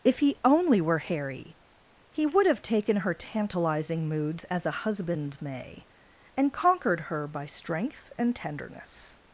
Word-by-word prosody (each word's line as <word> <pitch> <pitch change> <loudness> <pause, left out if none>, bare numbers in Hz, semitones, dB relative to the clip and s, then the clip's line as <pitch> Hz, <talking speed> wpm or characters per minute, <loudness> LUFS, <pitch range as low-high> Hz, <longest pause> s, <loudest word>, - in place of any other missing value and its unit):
If 255 0 +4
he 285 -1 +4
only 280 - +6
were 165 0 +2
Harry! 145 -5 -6 0.5
He 310 -1 0
would 390 +6 +5
have 300 - +3
taken 215 -1 +2
her 190 -3 0
tantalizing 165 -6 -1
moods 155 +1 -3
as 180 -2 -3
a - - +2
husband 170 -6 -3
may 135 -4 -10 0.5
and 275 +1 +3
conquered 355 - +3
her 150 -2 -5
by 145 -1 -8
strength 170 - -5
and 240 0 +2
tenderness. 150 -10 -9
175 Hz, 150 wpm, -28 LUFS, 155-240 Hz, 0.5 s, only